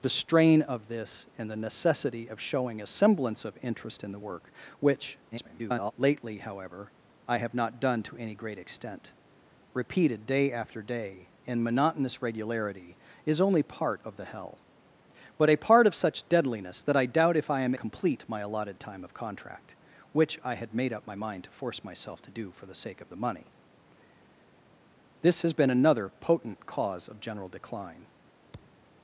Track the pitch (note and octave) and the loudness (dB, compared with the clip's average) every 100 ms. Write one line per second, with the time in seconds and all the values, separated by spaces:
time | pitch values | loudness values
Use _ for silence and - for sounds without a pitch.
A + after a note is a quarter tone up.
0 | C3+ - - E3 D#3+ D#3 C#3+ A#2+ G#2 A#2 | 0 -2 4 6 8 6 4 -6 -6 -8
1 | G#2+ - - - A2 A2 G#2+ - E3+ D3 | -8 -12 -16 -10 -8 -6 -6 0 2 2
2 | C3 A#2 A#2 A2 - C#3 B2+ A2 G2+ - | -2 -4 -12 -10 -4 -2 -2 -6 -8 4
3 | G#3 F#3+ B2 G#2+ A2 - B2+ A2+ A#2 - | 4 4 0 -2 -8 -6 -6 -6 -8 -10
4 | G#2 G2+ G#2 F2 - - - - C#3+ C#3 | -10 -10 -10 -12 -14 -20 -20 2 2 2
5 | - - _ A2+ - - A2 A#2 G2+ - | -4 -16 _ -12 -12 -12 -4 -2 -4 2
6 | C#3 D3 A#2 G#2 A2+ G2 F#2 F2+ G2+ _ | 2 2 -4 -10 -10 -10 -12 -14 -16 _
7 | _ _ - A#2+ A2+ B2 A2+ A#2+ C3 A#2+ | _ _ -4 -2 -2 -2 -4 0 0 0
8 | G#2 A#2+ A2+ G#2 A2+ G2 - - A#2 G2 | -4 -10 -12 -10 -12 -12 -12 -12 -10 -12
9 | - _ _ _ _ _ _ B2+ A#2+ F#3 | -16 _ _ _ _ _ _ -6 -2 4
10 | D#3 G#2+ A2 C3+ C#3 A#2+ G#2+ A2+ G#2 A#2+ | 4 2 0 2 2 0 -6 -10 -6 -6
11 | G2+ F#2+ F2+ _ - A#2+ A#2 A#2+ D#3 D#3+ | -6 -12 -20 _ -4 -2 2 4 4 2
12 | C3 - A#2+ A2 G#2+ A#2 G#2 F#2+ F2 - | -2 -2 -4 -4 -2 -2 -2 -6 -16 -20
13 | - - - D3+ G3 F3 - - D3 G2+ | -20 -8 -2 2 4 4 0 -2 -2 -2
14 | A2+ F#2+ F#2+ G#2+ F#2 - _ _ _ _ | -8 -12 -12 -10 -12 -16 _ _ _ _
15 | _ - - - D3+ D3+ - A#3 A3 - | _ -20 -20 4 6 6 8 8 8 4
16 | D#3+ - - E3+ C#3 A2 F#2 - - C#3 | 0 0 2 4 4 -2 -8 -6 2 2
17 | B2+ D#3+ E3+ E3 - C3+ B2+ B2+ A2 - | 4 4 4 2 0 0 0 -2 -4 -2
18 | F#3 B2+ - G#2+ G#2 G#2+ G#2 F#2 - G2 | -2 -2 -6 -6 -4 -4 -4 -8 -14 -12
19 | F2 - A2+ G2 - - - - - - | -14 -10 -10 -10 -14 -18 -20 -20 -20 -20
20 | - D3+ D#3 - B2+ A2+ A2+ A2 C3 G#2+ | -2 2 2 0 -6 -6 -4 -2 -2 -4
21 | G#2+ G2 G#2+ G2 - - B2+ - G2 F2 | -10 -8 -6 -8 -12 -10 -10 -8 -12 -12
22 | - F2+ - G2+ G2 - F#2+ F2+ A2 F#2 | -12 -14 -14 -10 -10 -12 -16 -10 -12 -12
23 | - F2+ A#2+ F#2 - _ _ _ _ _ | -16 -6 -6 -6 -14 _ _ _ _ _
24 | _ _ _ _ _ _ _ _ _ _ | _ _ _ _ _ _ _ _ _ _
25 | _ _ E3+ F3 E3+ D#3 C3+ B2 D3+ B2 | _ _ 2 4 0 4 4 6 6 4
26 | F#2+ _ - E3+ A2+ G2 - - A2 F2+ | -2 _ 0 0 0 -12 -8 -4 -2 -4
27 | - G#2+ A2+ G#2 F#2 F#2 - A2 F#2 E2 | -12 -12 -10 -10 -10 -14 -10 -10 -10 -16
28 | F2 _ _ _ _ - - _ _ _ | -20 _ _ _ _ -20 -20 _ _ _